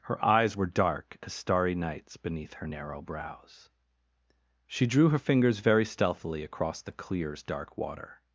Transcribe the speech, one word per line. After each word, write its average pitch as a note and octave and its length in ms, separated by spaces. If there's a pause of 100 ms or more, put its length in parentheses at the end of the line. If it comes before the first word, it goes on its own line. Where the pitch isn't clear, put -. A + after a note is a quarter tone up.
Her - 200
eyes G#2+ 340
were G2+ 100
dark F2 560
as - 120
starry F2+ 400
night's D#2+ 440
beneath D#2+ 360
her D#2+ 140
narrow D2 360
brows. D#2 680 (960)
She - 180
drew C#3+ 240
her D3 80
fingers B2 420
very A2 260
stealthily E2+ 580
across D#2+ 380
the - 100
clears D#2+ 500
dark - 360
water. D2 440 (140)